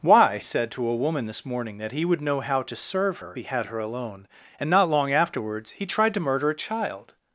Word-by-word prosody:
Why, - - +7
said 115 -1 0
to 125 -2 -3
a 120 - 0
woman 140 +1 -1
this 110 +4 -5
morning 120 -5 -5
that 110 +2 -6
he 155 +4 -1
would 175 -3 +1
know 145 -2 -1
how 135 -1 0
to - - -7
serve 190 -1 0
her - - -13
he 125 - -8
had 120 -2 -3
her 115 +2 -7
alone, 110 -3 -7 0.3
and 145 - -2
not 190 -1 +6
long 145 -2 +2
afterwards 110 -9 0
he 200 - -7
tried 220 +2 +3
to 205 - -1
murder 145 -1 +1
a - - -8
child! 220 +7 -5
135 Hz, 235 wpm, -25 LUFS, 115-165 Hz, 0.3 s, Why